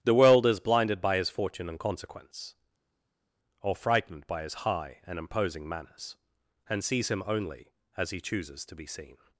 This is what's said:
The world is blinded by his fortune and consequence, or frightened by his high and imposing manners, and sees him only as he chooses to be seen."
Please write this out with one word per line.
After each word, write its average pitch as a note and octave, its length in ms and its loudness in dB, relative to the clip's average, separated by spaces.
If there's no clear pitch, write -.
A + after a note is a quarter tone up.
The A#2 120 6
world B2+ 320 10
is A2 120 2
blinded A2 400 2
by F#2+ 180 2
his F#2 120 -2
fortune F#2 400 -6
and E2 80 -10
consequence, - 760 -8
or G2 140 -2
frightened G#2 500 -2
by E2 160 -6
his - 240 -10
high D#2+ 400 -4
and F2+ 100 -8
imposing D#2+ 520 -4
manners, - 500 -12
and G2+ 160 -4
sees B2 240 -2
him G2 160 -4
only F2+ 480 -6
as F#2 140 -4
he F#2 100 -8
chooses C#2+ 460 -8
to E2 100 -18
be D#2 120 -14
seen." C2 280 -14